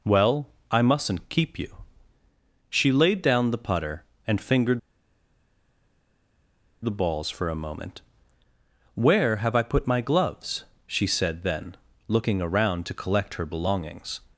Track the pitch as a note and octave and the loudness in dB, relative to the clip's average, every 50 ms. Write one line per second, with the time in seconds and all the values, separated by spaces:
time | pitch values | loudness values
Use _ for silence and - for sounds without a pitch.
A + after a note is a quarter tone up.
0 | _ G#2+ G2+ G2 G2+ A2+ C3+ D3 C#3 - _ _ _ _ - A#2 A#2+ B2 C#3 D3 | _ 4 4 6 6 4 2 0 -4 -10 _ _ _ _ 2 4 4 4 4 2
1 | - - - - - _ - E3+ E3 - - - D#2 - - - - - _ _ | 0 -4 -4 -4 -4 _ -2 -2 -2 -2 -4 -10 -10 -10 -10 -18 -20 -20 _ _
2 | - _ _ _ _ _ _ _ _ _ _ _ _ _ - - - C#3 C3 C3+ | -20 _ _ _ _ _ _ _ _ _ _ _ _ _ -2 0 2 2 4 4
3 | D#3 F3+ G#3+ F#3 E3+ D3 B2 B2 A#2+ A#2 A#2 A2+ - - F#2+ E2+ D#2 D2+ D2+ D#2+ | 4 4 2 2 2 2 2 4 2 0 0 -2 -2 -2 -2 -2 -2 -4 -8 -8
4 | - _ _ _ _ - G#2+ G2+ - - C3 B2+ A#2+ A#2 B2+ A#2+ _ _ _ _ | -12 _ _ _ _ -2 -2 -2 0 2 2 2 4 2 0 -2 _ _ _ _
5 | _ _ _ _ _ _ _ _ _ _ _ _ _ _ _ _ _ _ _ _ | _ _ _ _ _ _ _ _ _ _ _ _ _ _ _ _ _ _ _ _
6 | _ _ _ _ _ _ _ _ _ _ _ _ _ _ _ _ A#2 A#2 G2+ G2+ | _ _ _ _ _ _ _ _ _ _ _ _ _ _ _ _ -4 -4 -2 0
7 | F#2 E2+ D#2 D2+ D2+ - - - F2+ E2+ D#2+ D#2+ D#2 D#2 D2+ D#2 - G2+ - - | 0 0 0 -2 -4 -6 -6 -4 -4 -2 -2 -4 -6 -6 -8 -8 -10 -10 -12 -16
8 | _ _ _ _ _ _ _ _ _ _ _ _ _ _ _ _ _ _ _ A#2 | _ _ _ _ _ _ _ _ _ _ _ _ _ _ _ _ _ _ _ 2
9 | A#2 C#3+ F#3+ G#3+ D#3+ A#2 A2 G2 A2+ A#2 G#2+ A#2+ A#2 - - C3+ - B2+ B2 B2 | 4 4 4 4 4 2 0 0 0 2 2 0 0 2 -2 -2 0 0 -2 0
10 | A#2 - D3 F3+ F3 F#2+ D#2 - - - - - - _ _ _ _ - - - | 0 0 0 0 0 0 -6 -10 -12 -10 -10 -10 -12 _ _ _ _ -8 -4 -2
11 | G#2 F#2 - - F#2+ E2+ D#2+ E2 F2+ F#2 D#2+ D#2 - F2 F2 _ _ _ _ _ | -2 -2 0 -2 -2 -2 -2 -4 -4 -4 -4 -4 -6 -12 -16 _ _ _ _ _
12 | _ - G#2+ A2+ A2 A#2+ G#2 F#2+ F2 E2+ F2 G#2 A2 G#2 F2+ F2 F2 - G2+ - | _ -2 -2 0 0 0 0 0 -2 0 2 2 2 2 0 -4 -6 -8 -10 -8
13 | - F#2 G2 G#2 G2 - - - E2+ D2+ D#2+ D#2+ E2+ F#2+ G2+ F#2 D#2+ D#2 F2 - | -2 0 0 0 0 -2 -8 -8 -6 -6 -4 -2 0 0 0 0 -2 -8 -12 -14
14 | - - - - - _ _ | -14 -14 -14 -14 -16 _ _